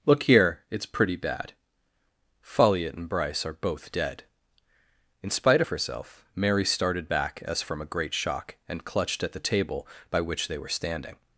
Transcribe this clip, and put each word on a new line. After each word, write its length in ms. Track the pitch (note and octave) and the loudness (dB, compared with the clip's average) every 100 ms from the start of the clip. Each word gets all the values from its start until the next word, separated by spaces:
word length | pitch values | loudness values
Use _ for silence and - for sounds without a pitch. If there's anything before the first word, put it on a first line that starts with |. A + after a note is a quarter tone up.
| - | 6
Look 160 | C#3+ | 4
here, 380 | - A#2+ F2+ D#2 _ | 8 8 8 0 _
it's 160 | - - | -8 -8
pretty 280 | - F2+ | 0 0
bad. 380 | F2 D#2 B1+ - _ _ _ _ _ _ _ _ _ | 0 -4 -6 -8 _ _ _ _ _ _ _ _ _
Folliot 540 | - - A2+ F#2 E2 | -6 4 4 4 -2
and 120 | - E2+ | -6 -4
Bryce 380 | F2+ D2+ D2+ | -2 -2 -4
are 80 | E2 | -8
both 380 | D#2 F#2+ D2+ - | -4 -4 -4 -6
dead!" 320 | F2+ D2+ C#2 - _ _ _ _ _ _ _ _ _ | -4 -4 -6 -20 _ _ _ _ _ _ _ _ _
In 80 | G2 | -6
spite 320 | - C3 C3 | 2 4 4
of 100 | - | 2
herself 540 | - - B1 - - _ - | -2 -4 -6 -10 -18 _ -2
Mary 280 | G2+ G2+ | 2 2
started 440 | F#2+ - F#2 F2 D#2 | 2 0 0 0 -2
back 340 | D2+ D2 - | -2 -2 -6
as 180 | - E2 | -6 -6
from 180 | - D2+ | -4 -8
a 120 | D2+ | -4
great 200 | F2 D#2 | -4 -2
shock 420 | - E2+ C#2 - - - | -2 -4 -6 -8 -20 -10
and 160 | E2+ | -10
clutched 400 | - G#2 F2 - | -4 -2 -2 -4
at 80 | F2 | -6
the 120 | - | -6
table 440 | - G#2 F#2+ C#2+ - - - | -2 0 0 -6 -10 -20 -4
by 120 | E2+ | -2
which 260 | E2+ D#2+ - | -2 -4 -4
they 100 | D2 | -8
were 120 | - | -6
standing. 480 | - E2+ E2 B1 - _ | -6 -4 -4 -8 -16 _